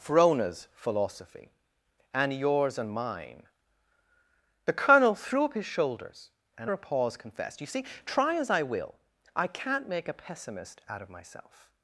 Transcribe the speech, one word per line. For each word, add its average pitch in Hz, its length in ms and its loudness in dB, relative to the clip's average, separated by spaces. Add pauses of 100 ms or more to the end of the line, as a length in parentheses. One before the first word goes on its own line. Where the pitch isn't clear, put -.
"Frona's 147 720 4
philosophy." 101 760 -4 (600)
"And 139 220 0
yours 139 460 2
and 113 100 -4
mine." 104 540 -6 (1200)
The - 80 2
colonel 262 400 8
threw 269 320 0
up 285 80 -4
his 208 140 -6
shoulders, - 640 -4 (260)
and 113 140 -4
a 98 80 -2
pause 123 380 -2
confessed. - 420 -10
"You 143 80 -10
see, 262 160 -6 (220)
try 311 320 0
as 277 120 -2
I 175 140 2
will, 110 320 -4 (400)
I 180 140 0
can't 269 400 -6
make 175 180 -6
a 156 60 -8
pessimist - 760 -12
out 101 140 -10
of 92 60 -16
myself. - 640 -20 (100)